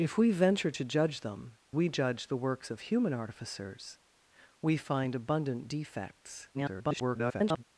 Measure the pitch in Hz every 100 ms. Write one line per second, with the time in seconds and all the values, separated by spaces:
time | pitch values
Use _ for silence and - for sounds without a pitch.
0 | 165 - 233 180 185 196 165 - 127 151
1 | 160 135 110 104 123 113 _ 143 175 -
2 | 127 120 - 131 131 127 - 113 - 226
3 | 220 123 110 - 117 - 98 95 - -
4 | _ _ _ - - _ 160 156 - 135
5 | 131 127 113 156 143 120 117 147 151 -
6 | 95 - - - - 135 143 95 151 147
7 | 127 113 120 107 214 160 -